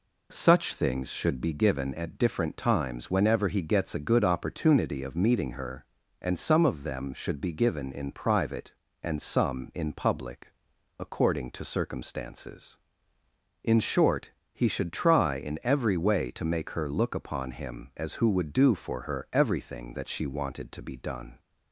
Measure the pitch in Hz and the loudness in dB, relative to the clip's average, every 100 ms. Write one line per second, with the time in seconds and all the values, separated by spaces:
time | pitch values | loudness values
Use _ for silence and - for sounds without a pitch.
0 | _ _ _ - - 170 - - 71 65 | _ _ _ 2 6 6 4 -2 0 0
1 | 65 - 85 65 80 76 107 71 67 67 | -6 -2 -2 0 -2 2 2 2 -2 -4
2 | 82 - 120 - 80 - 123 101 67 60 | -8 0 0 2 -4 -2 0 0 0 -6
3 | - 92 104 110 95 95 80 101 - 82 | -2 2 4 4 2 0 2 0 0 -6
4 | 73 117 101 87 82 - 156 139 76 69 | 2 4 4 2 -2 0 4 4 4 -4
5 | 67 76 107 117 67 64 64 65 _ _ | -4 2 2 2 0 -4 -8 -8 _ _
6 | _ _ - 92 - 160 160 78 71 65 | _ _ -4 -2 2 4 4 2 -4 -4
7 | 69 - - 73 87 78 117 78 67 69 | -6 -6 -4 -2 -4 2 2 2 -4 -4
8 | 71 - 113 104 71 65 - _ _ _ | -6 -2 2 2 2 -4 -8 _ _ _
9 | - 78 - 131 85 65 - - 78 - | -4 -4 0 0 0 -2 -6 -4 -4 0
10 | 120 82 60 64 - _ _ _ _ - | -2 0 -6 -12 -18 _ _ _ _ -14
11 | - - 117 76 62 - 80 92 85 67 | -12 0 2 2 -4 -8 -6 -4 -2 -6
12 | - 69 58 - 57 50 - - _ _ | -6 -8 -8 -12 -14 -14 -18 -20 _ _
13 | _ _ _ _ _ _ - 113 - - | _ _ _ _ _ _ 4 4 4 4
14 | 143 71 - _ _ _ 120 - 87 - | 4 2 -6 _ _ _ 0 0 -4 0
15 | 170 156 80 69 76 76 - 143 117 90 | 4 4 4 0 -4 -4 0 2 2 2
16 | 92 98 64 - 82 82 - 87 76 76 | 2 2 0 -2 -2 -2 -2 -4 -2 0
17 | 120 87 - 73 65 62 67 58 57 - | 0 -2 -4 -4 -4 -6 -8 -8 -12 -8
18 | 80 - 113 95 78 98 139 98 - 64 | -6 0 2 2 0 4 4 4 -2 -6
19 | 73 67 - 127 131 82 - 62 60 62 | -4 -6 -2 0 2 0 -4 -10 -8 -8
20 | 67 - 71 69 69 65 60 - 58 64 | -8 -4 -4 -4 -6 -6 -10 -10 -10 -8
21 | - 62 58 60 _ _ _ | -8 -8 -12 -18 _ _ _